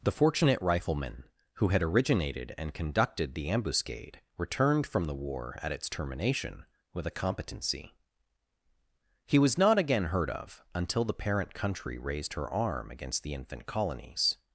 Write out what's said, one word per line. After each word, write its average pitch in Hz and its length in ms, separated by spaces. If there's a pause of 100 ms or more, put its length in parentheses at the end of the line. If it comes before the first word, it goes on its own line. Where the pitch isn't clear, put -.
The 104 80
fortunate 147 500
rifleman, 73 640 (300)
who 104 120
had 90 160
originated 80 720
and 76 160
conducted 78 640
the 78 160
ambuscade, - 720 (160)
returned 143 480
from 90 200
the 73 80
war, 69 460
at 76 120
its - 180
termination, 69 760 (280)
with 80 140
a - 40
competency. - 840 (1300)
He 143 140
was 139 180
not 208 220
again 127 260
heard 80 240
of, - 320 (120)
until 113 320
the 104 80
parent 101 400
country 90 440
raised 71 360
her 73 160
arm 73 400
against 65 320
the 76 100
infant 65 340
colonies. - 680 (180)